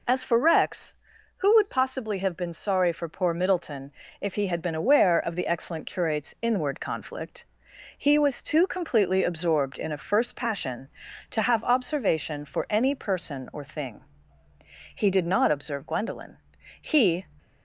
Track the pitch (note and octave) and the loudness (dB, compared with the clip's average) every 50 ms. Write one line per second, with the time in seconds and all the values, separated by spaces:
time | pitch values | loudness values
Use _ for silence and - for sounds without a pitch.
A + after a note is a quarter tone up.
0 | _ - B3+ C4 - - A#3 A#3 C4 D#4+ E4 A3 D#3 - - - - - - _ | _ 2 0 0 2 2 2 4 4 4 4 4 4 2 0 -4 -4 -4 -6 _
1 | _ _ _ - _ _ _ _ - G4+ A4+ A4 G4+ - - C4 C4 C4 - C4+ | _ _ _ -20 _ _ _ _ 2 6 6 6 4 4 0 0 0 0 -2 -6
2 | A3 G#3+ G#3 F#3 F#3+ F#3+ E3+ - F3+ E3+ E3+ - - G#3 G3 F#3 F3+ F3 E3 - | -4 -2 -2 0 0 -2 0 -2 -4 -4 -4 -4 -2 0 2 2 2 2 0 -2
3 | E3+ D#3+ - - F#3+ F3 E3 E3+ F3+ F#3 F#3+ E3+ - - D3 C3+ C3+ C#3+ _ - | -6 -8 -2 0 0 0 2 2 2 2 2 2 0 -6 -8 -8 -8 -12 _ -20
4 | - - - _ - F#3+ - G#3 G#3 F3+ F3+ E3+ E3 E3+ D#3+ D#3+ E3+ A#3+ D4 C4+ | -20 -20 -12 _ -8 -4 -2 -2 -2 0 -2 -2 -2 -2 -2 0 2 4 4 6
5 | G#3 F#3 E3+ E3 - F3 E3+ E3+ - - - - - - E3+ D#3+ - - - F#3 | 6 4 4 2 0 -2 -4 -2 -2 -2 -2 -2 -2 -6 -6 -8 -8 -8 -4 -2
6 | F3 D#3+ D3+ D3+ - - - _ - A#3 A3+ F#3 D#3 C#3+ C3+ - - - A#2+ A2+ | -2 0 0 -2 -4 -6 -8 _ -2 0 0 0 0 -2 -4 -4 -6 -6 -6 -6
7 | - - A2+ - D#3+ - _ - - _ _ _ _ - - - - - - _ | -6 -10 -8 -8 -8 -8 _ -18 -18 _ _ _ _ -20 -20 -20 -20 -20 -20 _
8 | - C#4+ D4 D4+ D4 C#4+ C4 - - - - D#4+ F#4 - - F#4 E4+ - - A3 | 2 2 4 4 4 2 0 0 -2 0 2 2 2 2 0 -6 -4 0 2 2
9 | G3+ - F#3 F#3+ F3+ F3 E3+ D#3 E3+ E3+ D#3+ D3 C#3 C3 - - - D#3+ D3+ D3 | 2 4 2 0 2 0 -2 -2 0 2 2 2 0 -2 -4 -8 -6 -6 -6 -8
10 | - - G3+ G#3+ A#3+ - - - A#3+ A#3+ G#3 - - C3+ B2 A#2+ C3+ - _ - | -2 0 2 2 2 0 -4 -4 -4 -4 -4 -4 -4 -6 -6 -6 -10 -16 _ -20
11 | - - - - - _ - A3+ G3+ A#3+ A#3+ G#3+ A3 - A#3+ B3+ B3+ - D4+ C#4+ | -18 -18 -18 -18 -12 _ -2 -2 2 2 0 0 2 0 0 0 0 -2 -4 0
12 | A#3 G3 D#3+ D#3 - - D3+ D3 D3 - - E3+ - - G#3 G#3+ B3 C4+ C#4+ - | 2 2 2 2 -2 -6 -6 -8 -8 -4 -4 -4 -2 0 0 0 2 0 0 -2
13 | - - F#3+ F3 - - C#3+ C3+ C3 - - D#3 C#3 - - D#3 C#3+ B2 G#2+ - | -2 -2 -2 -2 -2 -4 -4 -6 -8 -8 -8 -10 -10 -8 -6 -6 -6 -6 -8 -14
14 | - _ _ _ _ _ _ _ _ _ _ _ - _ - - - - - - | -20 _ _ _ _ _ _ _ _ _ _ _ -20 _ -20 -20 -20 -20 -6 0
15 | A3 G3+ F3+ F#3+ E3+ E3+ F3+ A#3 C4+ G3 D3+ C#3+ - - C#3+ C#3 - - D#3+ F3+ | 0 2 2 2 0 2 2 2 4 2 2 0 -2 -6 -6 -6 -6 -4 -4 -4
16 | A3+ G3 C3 G#2+ G2 F#2+ - _ _ _ _ _ - - - - - - - D4+ | -2 -4 -8 -10 -12 -16 -18 _ _ _ _ _ -20 -20 -20 -18 -6 0 2 4
17 | A#3+ F3+ E3 F3+ - - - - _ _ _ _ | 4 4 2 0 -6 -12 -20 -20 _ _ _ _